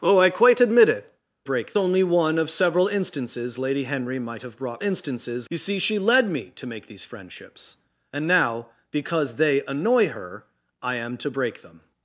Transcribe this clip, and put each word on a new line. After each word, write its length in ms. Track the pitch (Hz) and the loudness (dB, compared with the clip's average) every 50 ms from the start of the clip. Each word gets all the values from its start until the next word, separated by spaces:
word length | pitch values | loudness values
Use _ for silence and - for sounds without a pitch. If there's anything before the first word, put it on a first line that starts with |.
"Oh, 180 | - 165 202 185 | 4 4 6 6
I 100 | 185 185 | 6 4
quite 300 | 185 - 233 247 247 - | 4 6 6 6 6 6
admit 280 | 247 214 226 240 226 170 | 4 4 8 6 6 6
it 220 | 120 101 - - _ _ _ _ _ _ | 4 -2 -6 -16 _ _ _ _ _ _
break 320 | _ 135 135 123 107 - - | _ -4 -2 -2 -2 -2 -2
only 280 | 208 190 185 185 185 190 | 0 0 2 2 2 2
one 340 | 180 170 175 160 156 160 160 | 4 2 2 2 2 0 0
of 120 | 160 147 | -2 -2
several 360 | - - 185 170 156 180 185 202 | 0 0 0 2 4 2 2 2
instances 720 | 202 202 185 - - 143 123 117 - 120 120 123 113 123 | 0 -2 -4 -2 -4 -6 -6 -4 -4 -6 -6 -6 -4 -4
Lady 260 | 131 135 139 139 135 | -2 -2 -2 -2 -2
Henry 340 | 127 143 131 123 120 131 131 | -4 -4 -4 -4 -4 -4 -6
might 240 | 120 117 117 110 | -6 -6 -8 -10
have 140 | - 123 110 | -10 -12 -10
brought 280 | _ 131 123 117 - | _ -8 -8 -6 -4
instances. 720 | 202 202 190 - - 143 127 117 - 120 120 123 113 - | -2 -2 -2 -2 -4 -6 -6 -4 -4 -6 -6 -6 -6 -6
You 80 | 175 | -4
see, 220 | 165 - - 202 190 | -4 -2 -2 -2 -2
she 180 | - - 220 | 0 0 0
led 320 | 208 185 214 240 262 247 208 | 0 2 4 4 4 2 2
me 220 | 170 131 98 92 _ | -2 -4 -6 -8 _
to 120 | - - | -10 -10
make 200 | 123 117 107 - | -8 -8 -10 -12
these 160 | _ 107 95 - | _ -14 -14 -12
friendships; 760 | - 120 104 92 87 - - 95 - _ - - - - _ _ _ _ _ _ _ - | -12 -12 -12 -12 -12 -14 -14 -14 -16 _ -14 -14 -14 -14 _ _ _ _ _ _ _ -6
and 140 | 143 151 | -4 0
now, 400 | 165 185 175 143 120 113 117 113 _ _ _ _ _ | 2 2 2 2 0 -2 -6 -8 _ _ _ _ _
because 440 | - 147 139 - 170 165 147 127 117 | -4 -4 -2 0 0 0 0 -2 0
they 280 | 123 156 151 139 139 - | 0 2 2 2 0 0
annoy 420 | - 139 143 170 226 254 247 208 151 | -2 -4 -2 2 2 4 4 4 2
her, 360 | 113 104 92 90 92 107 _ _ _ _ _ _ _ _ - | 0 -8 -10 -10 -12 -14 _ _ _ _ _ _ _ _ -6
I 120 | 123 127 | -4 -2
am 220 | 117 117 120 123 | -2 -4 -4 -6
to 140 | 120 - 147 | -4 -4 -4
break 320 | 123 135 127 117 - - | -2 0 -2 -2 -4 -6
them. 200 | - 87 85 80 _ _ _ _ | -20 -20 -20 -20 _ _ _ _